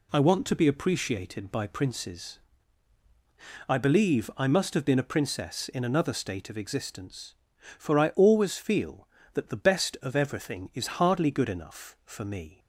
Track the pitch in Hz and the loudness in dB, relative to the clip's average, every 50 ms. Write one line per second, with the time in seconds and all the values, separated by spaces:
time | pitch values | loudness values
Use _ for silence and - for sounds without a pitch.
0 | _ _ - 151 135 160 190 185 - - 196 - 175 147 143 - - 185 180 143 | _ _ 2 4 6 6 4 4 2 -2 2 4 4 4 4 2 0 0 0 0
1 | - - 120 95 92 - - 113 98 98 - 113 104 104 - - 143 131 117 - | 0 -4 -4 -4 -4 -8 -10 -10 -8 -6 -4 -4 -4 -4 -2 -2 -2 -2 -2 -6
2 | - 101 87 85 - - - _ _ _ _ _ _ _ _ _ _ _ _ _ | -8 -10 -10 -12 -14 -16 -18 _ _ _ _ _ _ _ _ _ _ _ _ _
3 | _ _ _ _ _ _ _ _ - - - - - - 135 127 110 139 147 202 | _ _ _ _ _ _ _ _ -20 -20 -20 -16 -4 -4 -2 2 2 4 4 4
4 | 220 185 147 113 104 - - - 135 135 143 196 190 - - 175 143 143 135 131 | 4 4 2 0 0 -4 -6 -2 0 2 2 2 2 0 -2 0 2 4 2 2
5 | 127 _ - 165 143 - - - 92 82 - - - - - 131 123 120 127 160 | 2 _ 0 0 0 0 -4 -8 -8 -8 -8 -10 -10 -8 -6 -4 -4 0 0 0
6 | 170 - 113 - - - 95 95 - - 104 110 104 - - 131 - - - - | 0 -2 -4 -6 -6 -6 -8 -8 -10 -10 -10 -10 -8 -6 -6 -6 -6 -8 -14 -14
7 | 95 90 - - - - _ _ _ _ _ _ - - - _ - - 151 147 | -16 -16 -16 -18 -18 -18 _ _ _ _ _ _ -20 -20 -20 _ -2 2 4 4
8 | 151 160 - - 190 214 220 214 208 175 - - - - 214 160 95 78 - - | 4 4 6 6 8 8 8 6 2 -2 -4 -8 -2 -2 0 0 0 -4 -10 -16
9 | - _ _ _ - _ _ 143 - _ 127 107 _ 190 185 175 - - - - | -20 _ _ _ -20 _ _ -6 -6 _ -12 2 _ 2 2 2 -2 -6 -6 -8
10 | - 135 131 143 143 139 - 98 - - 110 92 95 - _ 131 104 - - - | -8 -2 0 0 0 0 -2 -10 -8 -10 -10 -10 -10 -10 _ -8 -8 -8 0 0
11 | 175 180 190 180 170 147 - - 127 110 95 85 80 - - - - - - _ | 2 2 2 2 0 0 2 2 0 0 -2 -6 -8 -12 -16 -18 -20 -20 -20 _
12 | _ - - - 110 101 101 95 80 80 - _ _ | _ -20 -12 -10 -8 -6 -6 -8 -10 -12 -18 _ _